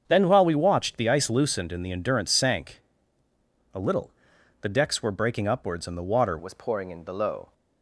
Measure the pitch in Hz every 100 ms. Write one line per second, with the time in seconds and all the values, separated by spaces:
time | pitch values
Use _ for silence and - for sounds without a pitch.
0 | _ 180 180 196 175 147 180 160 - -
1 | 113 143 139 117 143 - 87 87 92 90
2 | 87 127 90 - 131 95 - - _ _
3 | _ _ _ _ _ _ _ 95 107 190
4 | - _ _ _ _ _ 104 104 151 -
5 | 110 95 113 113 104 127 - 85 90 87
6 | 90 117 110 78 92 - - 107 92 85
7 | 85 92 104 58 50 _ _ _